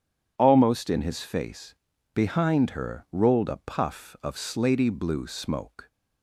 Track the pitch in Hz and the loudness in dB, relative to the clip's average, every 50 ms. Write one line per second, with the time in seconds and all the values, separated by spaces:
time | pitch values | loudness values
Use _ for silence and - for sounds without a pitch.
0 | _ _ _ _ _ _ _ - 127 131 135 135 123 113 120 - - - 87 76 | _ _ _ _ _ _ _ 4 6 8 8 8 6 6 4 -2 -2 -2 -2 -2
1 | 73 82 78 - - - - 90 64 55 55 - - - _ _ _ _ _ _ | -2 -4 -6 -6 -10 -6 -6 -6 -6 -6 -12 -18 -20 -20 _ _ _ _ _ _
2 | _ _ _ 110 110 101 - 165 170 160 160 147 127 - - 76 64 58 58 62 | _ _ _ -2 -2 0 0 0 0 2 2 2 2 0 0 -6 -8 -8 -8 -12
3 | - _ - 92 107 120 127 120 104 - 71 - _ - - - 107 78 - - | -14 _ -2 2 2 4 4 2 0 -2 -6 -8 _ -10 -4 -4 -4 -4 -6 -12
4 | - - - - - 71 69 - - - - 113 117 131 131 123 127 120 95 71 | -20 -20 -20 -10 -10 -10 -8 -8 -12 -8 -4 -2 0 0 2 2 0 0 0 -2
5 | 92 82 80 69 64 - - - - - 78 65 52 - _ - - _ _ _ | -4 -2 -2 -4 -6 -8 -12 -10 -6 -6 -6 -6 -6 -12 _ -20 -20 _ _ _
6 | _ _ _ _ | _ _ _ _